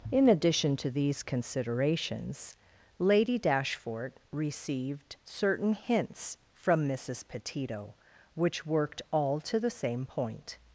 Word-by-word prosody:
In 265 Hz, 0 st, +7 dB
addition 165 Hz, -, +6 dB
to 140 Hz, -, -3 dB
these 140 Hz, +1 st, 0 dB
considerations, 125 Hz, -, -2 dB, 0.4 s
Lady 215 Hz, +6 st, +5 dB
Dashfort 130 Hz, -, 0 dB, 0.2 s
received 145 Hz, -2 st, -4 dB
certain 205 Hz, +1 st, +1 dB
hints 230 Hz, +2 st, -2 dB
from 160 Hz, -5 st, +2 dB
Missus 130 Hz, -2 st, -5 dB
Petito, 115 Hz, -3 st, -7 dB, 0.4 s
which 170 Hz, 0 st, 0 dB
worked 150 Hz, -1 st, 0 dB
all 145 Hz, -1 st, +2 dB
to 225 Hz, +6 st, 0 dB
the 240 Hz, +1 st, +1 dB
same 125 Hz, -, -3 dB
point. 125 Hz, -, -6 dB
145 Hz, 110 wpm, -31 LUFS, 130-175 Hz, 0.4 s, In